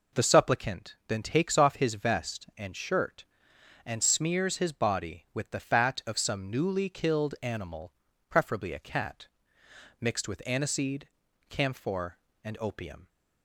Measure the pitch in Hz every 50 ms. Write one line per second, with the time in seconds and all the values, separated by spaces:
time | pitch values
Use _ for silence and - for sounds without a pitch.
0 | _ _ _ - 123 - - 160 - - 131 - - 113 92 87 - - - _
1 | _ - 110 110 107 - - 156 170 - - 156 147 143 - - 139 117 110 101
2 | - 117 110 87 - - - - - - _ - 104 95 92 - - - 190 180
3 | 110 - _ - - _ _ _ _ _ _ - - - - - - 117 117 113
4 | - - - - 151 165 175 185 190 185 - - 180 170 147 _ 117 107 98 90
5 | 87 82 - - _ _ _ 110 101 _ - 98 - - 127 117 120 131 - -
6 | - 117 110 - - - 107 98 95 98 107 131 165 190 190 196 196 190 - -
7 | - 165 156 151 151 147 151 - - 123 117 110 98 87 82 80 80 87 _ _
8 | _ _ _ _ _ _ - 131 - - 120 98 104 90 71 71 - - - 147
9 | 107 - - _ - _ _ _ _ _ _ _ _ - - - - - _ _
10 | 117 117 - - - - 98 - - 127 123 135 147 143 - - 139 135 139 143
11 | - _ _ _ _ _ _ _ _ _ - - 143 135 131 - - 117 98 92
12 | 87 90 - _ _ _ _ _ - 110 107 - 110 104 - - 92 76 - 78
13 | 90 _ _ _ _ _ _ _